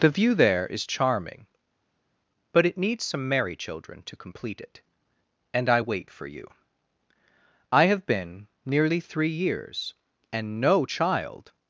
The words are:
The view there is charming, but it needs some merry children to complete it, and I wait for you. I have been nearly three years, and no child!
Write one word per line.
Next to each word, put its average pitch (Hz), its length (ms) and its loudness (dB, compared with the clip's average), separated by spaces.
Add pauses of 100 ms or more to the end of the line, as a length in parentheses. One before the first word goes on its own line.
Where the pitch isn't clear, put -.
The 160 80 6
view 208 240 2
there 101 320 4
is - 220 -8
charming, 120 600 -2 (1080)
but 170 140 6
it 170 100 0
needs 214 280 -2
some 135 240 -4
merry 117 280 0
children - 460 -10
to - 140 -16
complete - 440 -10
it, - 220 -18 (720)
and 123 160 0
I 120 100 6
wait 107 320 -2
for - 160 -14
you. 71 220 -12 (1200)
I 139 140 6
have 190 220 2
been 95 420 -4 (160)
nearly 156 380 2
three 156 280 -2
years, 156 640 -4 (380)
and 107 260 -4
no 147 280 4
child! 147 680 -4 (200)